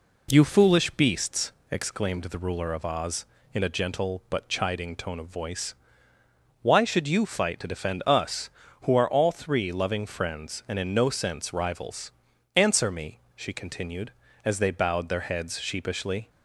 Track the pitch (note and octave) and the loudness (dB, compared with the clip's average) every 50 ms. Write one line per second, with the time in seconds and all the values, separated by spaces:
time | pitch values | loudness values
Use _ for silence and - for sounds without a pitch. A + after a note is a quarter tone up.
0 | _ _ _ _ _ - C3+ D3 D3 - - G3+ G3+ F#3+ F3 E3+ - - - - | _ _ _ _ _ 6 8 8 8 8 8 8 8 8 8 4 2 0 0 2
1 | D3+ B2 F2 - - - - - - - _ _ _ _ - - - - - - | 2 2 4 0 -4 -6 -4 -6 -6 -6 _ _ _ _ -6 -6 -6 -6 -4 -2
2 | G#2+ F#2 F#2 F2+ E2 F2+ F#2 F2 F2+ F2+ F2 E2+ E2+ E2+ E2 E2 E2+ E2+ D#2+ D#2+ | -2 -2 -2 -2 -4 -6 -8 -4 -4 -2 -2 -2 -2 -4 -4 -4 -4 -4 -4 -4
3 | E2 E2+ E2 - - _ _ _ _ _ - G2+ F#2+ F2 - - F#2 F2+ F#2 - | -4 -4 -6 -8 -10 _ _ _ _ _ -2 0 0 0 0 -2 -2 -2 0 -2
4 | G2 F#2+ F#2 F#2 _ _ F#2+ - _ _ - - G2+ F2+ F2+ F2 F2 E2+ E2 - | -2 -2 -2 -6 _ _ -4 -4 _ _ -2 -2 0 -2 -2 -4 -6 -8 -8 -8
5 | - F#2+ F2 E2+ E2 E2+ - F2+ E2 E2 F2 - - - - _ _ _ _ _ | -8 -8 -8 -8 -10 -10 -8 -8 -6 -6 -6 -8 -8 -10 -10 _ _ _ _ _
6 | _ _ _ _ _ _ _ _ _ _ _ _ - A2+ D3 G3 A#3 - - F3+ | _ _ _ _ _ _ _ _ _ _ _ _ 4 6 6 6 4 4 0 0
7 | D3+ C#3 D#3+ G#3+ A3 - - - F#2+ E2+ - - - F2 F2+ - - F#2+ F#2 F2+ | 0 2 2 2 0 0 0 0 0 0 -2 -6 -6 -8 -8 -4 -2 -4 -2 0
8 | - - C#3+ A#2+ E2+ - - - - - _ - - - - _ - - B2+ B2 | 2 2 4 2 2 -2 -8 -10 -10 -12 _ -20 -20 -20 -20 _ 0 4 4 4
9 | A#2+ - - C#3 D#3 E3+ D#3+ - - D#3 D3 B2 G2+ F2+ F2 F#2 F#2 F#2+ A2 G#2 | 4 4 4 2 2 2 0 -4 -4 -2 0 0 0 -2 -2 -2 0 0 0 -4
10 | G#2 - - - F#2+ E2+ D#2+ D2+ D#2 - - - - - G#2+ G2 F#2 F2+ G2 A2+ | -4 -8 -4 -4 -2 -2 -2 -8 -10 -12 -12 -14 -8 -6 -4 -4 -2 0 2 2
11 | A#2+ C#3 - - - F#2+ E2 C#2 - - - F2 F2 F2 F2 - - - - - | 2 2 0 -2 -4 -4 -4 -6 -8 -6 -4 -2 -2 -2 -4 -6 -8 -10 -10 -12
12 | - - _ _ _ _ _ _ _ _ _ F3 G3+ G#3+ - - B2 G2+ F2+ E2 | -14 -14 _ _ _ _ _ _ _ _ _ 4 4 4 4 2 0 0 -2 -4
13 | D#2 D2+ - _ _ _ _ - - - G2 - - F2+ - - F#2 E2+ E2+ F2+ | -8 -10 -12 _ _ _ _ -12 -10 -10 -8 -8 -10 -10 -8 -8 -8 -6 -6 -8
14 | G#2 A#2+ _ _ _ _ _ _ _ A2 G#2 G2 G#2 F#2+ F2+ - F#2 F2 E2+ F2 | -8 -8 _ _ _ _ _ _ _ -2 0 2 2 0 2 2 0 2 2 0
15 | F2 E2 F2+ F2 - - F2+ E2+ E2 E2 - - - - - F#2 - F#2+ F2+ - | 0 -2 -4 -4 -2 -2 -4 -4 -4 -6 -8 -8 -6 -6 -6 -6 -6 -6 -6 -6
16 | - G2+ F#2+ F#2+ G2+ _ _ _ | -4 -4 -6 -6 -6 _ _ _